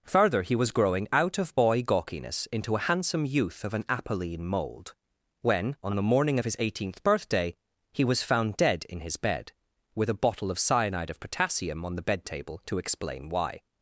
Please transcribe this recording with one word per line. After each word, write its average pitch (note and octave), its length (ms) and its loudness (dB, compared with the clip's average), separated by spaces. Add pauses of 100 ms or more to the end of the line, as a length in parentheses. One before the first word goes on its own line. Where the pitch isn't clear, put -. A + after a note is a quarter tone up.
Further F#3 360 6
he G#2 140 2
was A#2 160 2
growing G2 420 4
out E3 240 2
of F3+ 180 -4
boy A#2 300 4
gawkiness - 680 -2
into A2 240 -2
a G#2+ 100 -2
handsome E3+ 400 0
youth C3 400 -2
of G#2 80 -4
an A2 100 -2
Apolline F2+ 560 -4
mould, E2+ 560 -4 (460)
when, A2+ 420 2
on G2+ 120 -2
the G2+ 120 0
morning C3+ 320 4
of A#2 60 0
his A2+ 160 0
eighteenth G#2+ 420 -4
birthday, G2+ 520 0 (380)
he C#3+ 120 2
was B2 180 2
found A2+ 340 0
dead G#2 320 2
in F2 120 -8
his E2 160 -6
bed, D2+ 360 -4 (440)
with A2 140 0
a G#2 100 -2
bottle G#2+ 300 0
of F2+ 100 -4
cyanide G2 500 0
of E2 100 -10
potassium E2+ 640 -4
on F2+ 120 -4
the F2 60 -6
bed G2 220 -2
table D2 420 -10
to F#2+ 120 -2
explain D2 500 -6
why. E2+ 340 -4 (200)